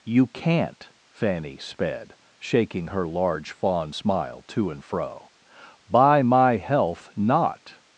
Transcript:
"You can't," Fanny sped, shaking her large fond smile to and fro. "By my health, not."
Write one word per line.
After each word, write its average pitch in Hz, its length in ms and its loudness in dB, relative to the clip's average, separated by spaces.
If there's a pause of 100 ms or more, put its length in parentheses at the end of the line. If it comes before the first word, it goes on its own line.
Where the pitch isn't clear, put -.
"You 120 240 4
can't," - 600 -4 (200)
Fanny 82 480 -4
sped, 87 580 -8 (240)
shaking 101 480 -2
her 92 200 -4
large 87 440 -4
fond 85 440 -2
smile 78 540 -4
to 98 240 -4
and 71 120 -14
fro. 71 480 -8 (580)
"By 139 340 6
my 127 340 4
health, 95 600 -2
not." 123 580 -2 (220)